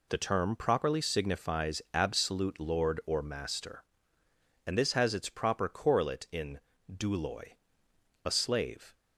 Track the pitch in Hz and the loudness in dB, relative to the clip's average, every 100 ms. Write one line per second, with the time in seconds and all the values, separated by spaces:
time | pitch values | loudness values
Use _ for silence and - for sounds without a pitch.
0 | _ - - 98 90 113 - 123 151 156 | _ -4 0 2 2 0 2 2 2 0
1 | 151 104 98 87 - 80 78 78 - 80 | 0 0 0 -2 -2 -2 -2 -4 -4 0
2 | 95 - - 95 95 - 78 82 80 80 | 2 2 0 0 -2 -2 -2 2 2 0
3 | - 80 73 71 - - - - _ _ | 0 -2 -2 -8 -6 -8 -8 -16 _ _
4 | _ _ _ _ _ _ - 92 139 123 | _ _ _ _ _ _ 0 2 2 2
5 | 123 104 - - 107 113 92 - 151 123 | 2 0 -6 -2 -2 0 -2 2 4 4
6 | 76 65 - 85 73 71 _ _ - 95 | 2 -2 -6 -6 -6 -10 _ _ -16 -4
7 | 104 98 73 57 - - _ _ _ _ | 0 0 -2 -6 -14 -18 _ _ _ _
8 | _ _ - - - 120 69 55 - _ | _ _ -2 0 2 2 0 -6 -18 _
9 | _ | _